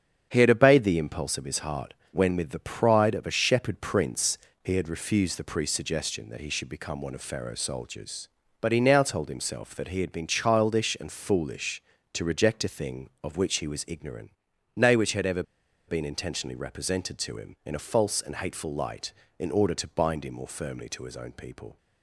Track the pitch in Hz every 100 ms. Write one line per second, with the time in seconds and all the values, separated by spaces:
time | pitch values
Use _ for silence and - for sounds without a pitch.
0 | _ _ _ 123 120 113 135 143 101 82
1 | 76 - 69 - 67 - 76 71 58 -
2 | _ 80 92 90 76 85 - - 117 110
3 | 107 98 - - - 123 - 90 - 107
4 | 69 57 - - _ _ - 92 80 82
5 | - 107 90 - - 85 76 - 78 80
6 | - - 55 58 76 - 64 71 - 71
7 | 69 64 - 69 60 57 - 65 58 53
8 | 50 - - _ _ _ 113 117 123 139
9 | 139 87 71 65 - 58 - - 73 95
10 | 85 85 80 - 117 113 110 110 - -
11 | 73 - - 95 73 53 - - _ _
12 | _ - 85 80 107 - - - 71 64
13 | 65 _ 76 80 95 - 78 73 - 80
14 | 78 57 52 _ _ _ _ - 123 120
15 | 104 101 92 90 - _ _ _ _ 85
16 | 73 73 87 73 64 64 69 - - 92
17 | - - - 55 50 - - 76 - 117
18 | 104 - - 73 92 - 80 73 62 55
19 | - _ _ _ 87 90 98 80 73 -
20 | 80 78 69 62 64 - 73 64 58 -
21 | 64 62 60 - 64 64 55 - _ _